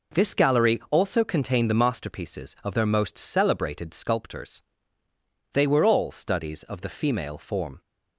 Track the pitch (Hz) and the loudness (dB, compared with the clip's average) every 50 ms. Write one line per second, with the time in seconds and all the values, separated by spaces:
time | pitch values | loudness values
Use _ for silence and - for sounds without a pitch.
0 | _ _ - - 208 - - - 170 135 131 120 117 113 113 117 - _ - 160 | _ _ 0 0 0 0 2 2 4 4 6 4 4 4 2 2 -2 _ 2 2
1 | 196 - - 233 220 220 - 156 127 - 127 120 117 110 110 113 120 123 127 - | 2 4 2 0 0 2 0 -2 0 2 2 2 4 4 4 4 4 2 0 -2
2 | - 98 - - 87 - - 80 69 - - - - 104 95 113 110 107 107 107 | -8 -8 -8 -8 -10 -8 -8 -12 -12 -12 -14 -8 -8 -4 -2 0 0 2 2 2
3 | 107 - - - - - - 180 208 190 120 - 90 76 76 - 87 80 - - | 0 -2 -4 -6 -6 -2 0 2 2 2 2 0 -2 -6 -4 -6 -8 -8 -8 -6
4 | - - 117 113 - - - 69 - - - - _ _ _ _ _ _ _ _ | -2 -2 -2 -2 -4 -10 -12 -12 -12 -12 -14 -14 _ _ _ _ _ _ _ _
5 | _ _ _ _ _ _ _ _ _ _ - 139 147 139 143 147 175 220 202 113 | _ _ _ _ _ _ _ _ _ _ 0 0 2 4 4 4 4 4 4 2
6 | 90 71 - - - - 95 85 80 78 78 - - - 104 90 - 95 - - | 0 -2 -8 -10 -4 -2 -2 -2 -2 -6 -8 -8 -8 -10 -10 -8 -8 -10 -6 -2
7 | - 147 123 95 76 71 73 73 - - 104 95 85 71 67 - _ _ _ _ | -2 -2 0 -2 -4 -6 -10 -12 -8 -6 -4 -4 -4 -6 -10 -16 _ _ _ _
8 | _ _ _ | _ _ _